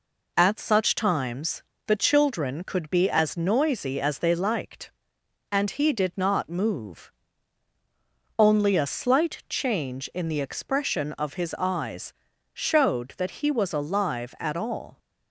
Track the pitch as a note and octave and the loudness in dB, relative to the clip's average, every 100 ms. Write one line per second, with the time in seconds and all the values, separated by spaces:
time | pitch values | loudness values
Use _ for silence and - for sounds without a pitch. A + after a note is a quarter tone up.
0 | _ _ _ - F3+ A3 - G#3+ - - | _ _ _ 4 4 2 2 2 2 0
1 | G#3+ D#3+ B2+ A#2+ D#3+ - _ _ - F3 | 0 0 -2 -4 -6 -10 _ _ -2 0
2 | - D4 D4 F#3 C3+ C#3+ F#3 F#3 D#3 F3 | 4 4 4 0 -2 -2 -4 -4 0 2
3 | F#3 D#3+ D#3+ - E3+ A#3 D#4 A#3+ C#3 C3+ | 2 2 0 0 0 2 2 0 -2 -2
4 | C#3 C#3+ E3+ E3+ F#3+ A3+ - - - _ | -2 0 0 2 0 -2 -6 -16 -18 _
5 | _ _ _ _ _ G3+ G3+ - D4+ A3+ | _ _ _ _ _ 0 0 0 0 2
6 | F#3 - F#3+ F3+ - F3 A3 D#3+ G#2+ - | -2 0 0 0 -2 -2 0 -2 -6 -12
7 | - _ _ _ _ _ _ _ _ _ | -20 _ _ _ _ _ _ _ _ _
8 | _ _ _ - G#3+ G#3+ G3+ F#3 C#3+ - | _ _ _ 4 6 6 4 2 0 -2
9 | B3 C4+ E4 - _ - B3+ G3 C3+ B2+ | 2 2 2 -6 _ -4 -2 -2 -2 -6
10 | - F3+ E3 D3+ C#3 - - C#4 C4+ F3+ | -6 -4 -2 -2 -4 -8 -2 -2 0 -2
11 | D3 - D3 - E3+ - F#3 F3+ B2 F2+ | -4 -4 -6 -4 -4 -2 -2 -2 -4 -6
12 | - _ _ _ _ - - D#4 B3+ B2+ | -12 _ _ _ _ -8 2 4 4 0
13 | B2+ - F#3 - D4 C4 F#3+ D3+ D3 G3 | -4 -6 -6 -2 -2 0 0 -2 -2 0
14 | F#3 B2 B2 - D#3 E3 A3+ F3 - - | 0 -2 -6 -6 -4 -4 -4 -6 -10 -18
15 | _ _ _ | _ _ _